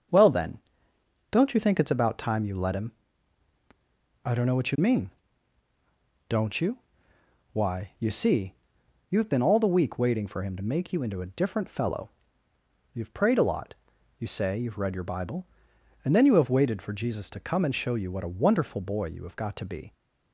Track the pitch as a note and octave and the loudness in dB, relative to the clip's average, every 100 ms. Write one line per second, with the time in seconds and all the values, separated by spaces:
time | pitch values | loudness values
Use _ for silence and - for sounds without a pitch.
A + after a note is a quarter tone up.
0 | _ F3+ G#3+ G2 E2 - _ _ _ _ | _ 8 8 6 -4 -10 _ _ _ _
1 | _ _ _ G#3+ C4+ A3 G#3 F#3 D3 B2 | _ _ _ 4 4 4 2 2 2 2
2 | A#2 - - A2 G#2 F#2+ F#2 F#2 A2+ _ | 2 0 -2 0 0 0 -2 -2 -6 _
3 | _ _ _ _ _ _ _ _ _ _ | _ _ _ _ _ _ _ _ _ _
4 | _ _ B2 A#2 B2 B2+ B2 C3+ G3+ B3 | _ _ -4 0 2 0 0 0 2 2
5 | F#2+ _ _ _ _ _ _ _ _ _ | -2 _ _ _ _ _ _ _ _ _
6 | _ _ _ A2+ G#2+ - F3 B3+ _ _ | _ _ _ -2 -2 -2 -4 -4 _ _
7 | _ _ _ _ _ A2 G2 F#2 G2 _ | _ _ _ _ _ -2 -2 -2 -10 _
8 | A2 - A#3 C#3 F#2+ _ _ _ _ _ | -4 0 0 0 -2 _ _ _ _ _
9 | _ G3 A3 C3 B2+ G#3+ G#3+ F3+ C#3 - | _ -2 0 0 2 2 2 2 0 0
10 | B2 A2+ G2+ - G2 F#2 G#2 D3+ F3+ F3 | 0 0 -4 -6 -6 -4 -4 -4 -4 -4
11 | A#2+ G2 F#2 - F#3+ A3 F#3+ - G#2+ - | -4 -6 -8 -4 -2 -2 -6 -4 -2 -4
12 | - _ _ _ _ _ _ _ _ A#2+ | -8 _ _ _ _ _ _ _ _ -12
13 | A2 - G#3+ A#3+ A2+ E2 - - _ _ | -10 0 2 2 2 -2 -8 -20 _ _
14 | _ _ A2 - F#2+ G#2 A#2+ G#2 G2 F#2 | _ _ -8 -2 -2 -2 -6 -4 -4 -4
15 | F2+ F2+ F#2 D#3+ - _ _ _ _ _ | -6 -6 -6 -8 -10 _ _ _ _ _
16 | - F3+ C#4+ G3 B2+ C3 C#3 G#2+ - G2+ | 2 4 6 6 4 2 2 0 -6 -4
17 | A#2 G#2+ - - - F3+ D#3 B2+ - A#2+ | -4 -4 -8 -12 -4 -2 0 -2 -4 -4
18 | F#2 F#2+ F2 F2+ D3+ G3+ - G#2 F#2 G#2 | -4 -6 -6 0 2 2 -2 -6 -4 -4
19 | F2 F2 F2 - G#2+ - F#2+ E2 - _ | -4 -8 -14 -8 -8 -6 -10 -10 -12 _
20 | _ _ _ | _ _ _